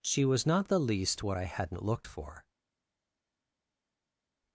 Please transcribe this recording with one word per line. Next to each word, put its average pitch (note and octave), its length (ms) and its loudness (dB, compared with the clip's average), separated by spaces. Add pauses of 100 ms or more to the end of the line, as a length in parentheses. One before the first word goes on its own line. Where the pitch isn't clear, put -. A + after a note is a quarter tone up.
She - 220 2
was C3 200 2
not F3+ 220 2
the F#3+ 120 4
least G#2+ 440 0
what G2 160 -2
I F2+ 100 -2
hadn't F2+ 380 -6
looked G#2+ 240 -2
for. - 400 -12 (2000)